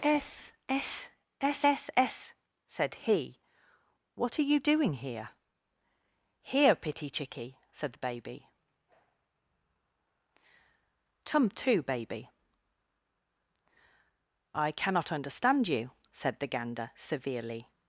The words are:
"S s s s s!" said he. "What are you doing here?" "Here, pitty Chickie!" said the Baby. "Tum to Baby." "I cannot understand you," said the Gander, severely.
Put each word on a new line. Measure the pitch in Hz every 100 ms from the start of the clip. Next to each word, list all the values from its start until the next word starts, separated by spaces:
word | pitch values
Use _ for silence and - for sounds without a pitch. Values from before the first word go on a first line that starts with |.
"S | 294 294 - - - _ -
s | 269 - - - _ _ _
s | 277 285
s | 285 277 - -
s!" | 254 - - - _ _ _
said | - 139
he. | - - 196 127 127 _ _ _ _ _ _ _
"What | - 196 -
are |
you | 285 294
doing | 294 311 175
here?" | 131 131 113 113 _ _ _ _ _ _ _ _ _ _ _
"Here, | - 269 285
pitty | 180 160 - 147
Chickie!" | - 139 - 123 - _
said | - 143
the | -
Baby. | 127 120 123 123 _ _ _ _ _ _ _ _ _ _ _ _ _ _ _ _ _ _ _ _ _ _ _ _ _ _ _ _
"Tum | - 302 220
to | - 262 202
Baby." | 135 127 113 110 - _ _ _ _ _ _ _ _ _ _ _ _ _ _ _ _ _ _ _ _ _ _
"I | - 151
cannot | - 196 185 -
understand | 151 139 - 247 277 196
you," | 123 127 _ _
said | - 135 120
the | 135
Gander, | 127 120 120 117
severely. | - - 139 139 123 117 117 - _